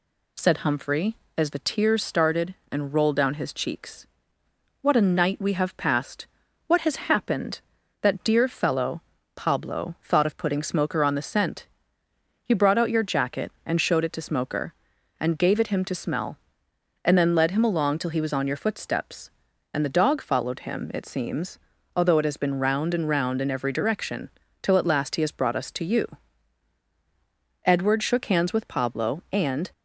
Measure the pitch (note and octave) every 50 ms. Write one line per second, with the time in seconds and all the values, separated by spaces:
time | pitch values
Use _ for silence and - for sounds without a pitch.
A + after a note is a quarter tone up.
0 | _ _ _ _ _ _ _ - - F3+ D#3 - - D#3 D3 C#3+ - - C#3+ D3+
1 | F3+ G#3+ A3+ _ _ _ _ - D#3 D3+ - D3 _ - - - G#3 A3 A3 A3
2 | - - - F3 D#3+ D#3+ D#3+ E3+ E3+ F3+ F#3 _ _ _ - D3 D3 C#3 C#3+ D3+
3 | D3+ D3+ C#3+ D3 C#3+ C3+ C3+ D3+ C#3 - - - - - D#2 _ - - - -
4 | - _ _ _ _ _ _ _ _ _ _ _ _ _ _ _ - C#4 C#4+ A#3+
5 | G3+ F#3+ F3+ F3 F3 F#3 G3 - G3 G3+ G3 F3 F#3 F#3 - - - D#3 B2+ A#2+
6 | - - - - - _ _ _ _ _ _ _ _ _ E4 F4 - - - -
7 | - - A3 G#3 - - D3 C3+ - - - - _ _ _ _ _ _ _ _
8 | - G#3 G3 G3+ _ - A3 A#3 B3 B3+ - - - D#3 C3 C3 B2 C3 D3+ E3
9 | _ _ _ _ _ _ _ - - E3 D3 C3+ C#3+ - - E2 - - E3+ _
10 | _ - - D#3 D3 D3+ - - - D3+ D3 C#3+ D3+ - - D#3+ D3 - - D#3+
11 | D3 C#3+ C#3+ C#3+ B2 - - G#3+ G3 - - - - _ _ _ _ _ _ _
12 | _ _ _ _ _ _ _ _ _ - A#3+ F3+ G#3 G3 G3+ A3+ A#3 - A3+ A3+
13 | A3 - - D3 B2+ B2 - C3+ - - _ _ _ D3 E3 E3 - - F3 D#3+
14 | D#3+ E3 - D#3+ - - D#3 C3 C3 - - E2 - E3+ _ _ _ _ _ _
15 | _ _ _ _ D3 E3 E3 - F3+ F3+ G#3 G#3 A3+ - G#3 F#3+ F#3+ - F#3 -
16 | - F3 C#3+ A2+ A2 A2 - _ _ _ _ _ _ _ _ _ _ _ _ _
17 | _ F3 F#3 F3+ E3+ E3+ E3+ E3 D#3+ E3 F3+ G#3+ A#3 A3+ F#3+ E3 D3 C#3+ C#3+ D#3+
18 | - E3+ D3+ E3 D#3 D3+ D3+ C3+ C3+ C#3 C#3+ - - G#3+ - - - - A2+ D#2+
19 | - _ - - - - _ _ _ _ _ _ _ _ - C#3+ D3+ C#3 C3+ E3+
20 | F#3 B3 D4+ C#4 - - C#3+ B2+ A#2 B2 B2+ - - - A2 A2 C3 D3+ - -
21 | - - - C#3 A#2+ - - D3 F3+ - - _ _ _ _ _ _ _ _ F3
22 | F3 F3 E3 D#3 D3+ D3+ C#3+ - D3 C#3+ C#3 C3+ C3 C3 C3+ C#3+ D#3 E3+ E3+ E3
23 | D#3+ D3+ D3+ C#3+ C3 B2+ B2+ C3 C3+ C#3 C3+ C3 - C3+ C3 D#3 G3+ A3 G#3+ -
24 | - - A#2+ A#2+ B2+ - _ _ _ _ _ _ - - F#3+ F#3 - E3+ D#3 C#3+
25 | C#3+ - - - D#3 D3 - - C3+ A#2+ A#2+ B2 - - _ - E3 E3+ A3 A#3
26 | - - - _ _ _ _ _ _ _ _ _ _ _ _ _ _ _ _ _
27 | _ _ _ _ _ _ _ _ _ _ _ _ _ F#3 F3+ F3 F3+ G#3 G#3+ A3
28 | - - B3 B3 - - G3 E3+ F3 F3+ - A3 - - - D3 B2 A#2+ - A#2+
29 | A2+ A2 C#3 F3 _ _ - G#3 E3+ C#3 C3 C#3 F3+ - _ _